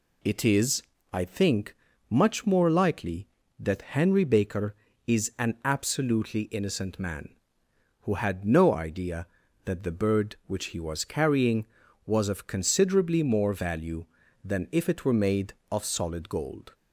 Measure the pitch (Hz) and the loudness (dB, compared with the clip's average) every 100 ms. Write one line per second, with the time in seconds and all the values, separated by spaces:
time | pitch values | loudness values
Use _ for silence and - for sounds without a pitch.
0 | _ _ 101 104 113 101 127 - _ _ | _ _ -4 0 4 4 4 -2 _ _
1 | _ 92 - - 190 110 104 _ _ _ | _ -6 -6 0 2 2 -4 _ _ _
2 | _ 120 214 - 214 185 170 165 185 - | _ 2 2 2 0 2 4 4 2 0
3 | 87 85 - _ _ - 101 98 - 135 | -6 -8 -10 _ _ -6 -2 -2 -2 0
4 | 180 196 165 113 104 104 104 - _ _ | 2 2 4 2 2 -2 -4 -8 _ _
5 | - 113 107 - 117 110 135 139 - - | -2 0 0 -2 -4 -2 -2 -2 -2 -4
6 | 131 113 104 110 107 107 101 - 95 - | 0 0 0 -4 -4 -4 -6 -4 -8 -6
7 | 92 73 - _ _ _ _ _ _ _ | -6 -6 -12 _ _ _ _ _ _ _
8 | - 101 107 92 98 147 180 107 82 90 | -4 -2 -2 -2 4 6 6 2 -6 -6
9 | 90 85 82 _ _ _ - 87 90 85 | -6 -6 -10 _ _ _ -6 -4 -6 -2
10 | 107 107 104 - - 95 - 90 78 78 | 2 2 0 -8 -8 -8 -6 -8 -6 -6
11 | - 147 156 139 123 113 110 _ _ _ | -6 -2 0 2 2 2 -4 _ _ _
12 | - 110 101 98 - 95 90 - 190 190 | -2 0 0 -4 -6 -4 0 2 4 4
13 | 170 165 147 110 104 98 87 82 80 82 | 2 0 2 2 2 -2 -4 -4 -6 -8
14 | - _ _ _ 92 98 90 165 175 170 | -10 _ _ _ -4 -4 0 -2 -2 -2
15 | 139 117 98 98 95 - _ 107 - - | 2 2 4 2 -2 -10 _ -6 -4 -4
16 | 85 85 80 87 67 - - _ _ | -4 -4 -6 -6 -6 -10 -16 _ _